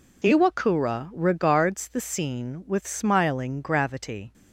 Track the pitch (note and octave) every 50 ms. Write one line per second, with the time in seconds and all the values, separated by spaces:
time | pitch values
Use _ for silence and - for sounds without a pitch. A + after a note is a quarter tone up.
0 | _ _ _ _ - G3+ C4+ D#4 F4 F#4 - - - A3 F3+ D#3 C3+ A#2 A#2 A#2
1 | C3+ F3 A#3 - E3 F3+ F3+ E3 - D#3 D3 D3+ D#3+ F#3 G3 - - - _ B3
2 | - - - - D#3+ C#3 B2+ B2 A#2+ B2 C3+ E3 G3+ - F#3+ G3 - - - -
3 | - G#3 G3+ F#3+ F3 D#3+ C3+ B2+ B2+ B2+ C3+ C#3+ C#3 - D#3+ D3 C#3 C3 C3 C3
4 | - - A2+ G2+ G2 A#2+ _ _ _ _